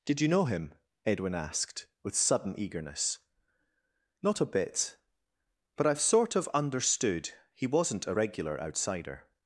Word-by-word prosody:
"Did 145 +1 0
you 155 - +5
know 185 +4 +4
him?" 80 - -4 0.3
Edwin 95 -4 0
asked, 75 -3 -3 0.2
with - - -6
sudden 95 - +3
eagerness. 80 -8 -3 1.0
"Not 205 +1 +1
a - - +5
bit. 485 0 -1 0.8
But 150 +1 +2
I've 150 0 +2
sort 225 +9 +5
of 185 - +2
understood 130 - +1 0.2
he 130 - -3
wasn't 140 - +1
a - - -2
regular 105 -8 -2
outsider. - - -4
130 Hz, 140 wpm, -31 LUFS, -, 1.0 s, you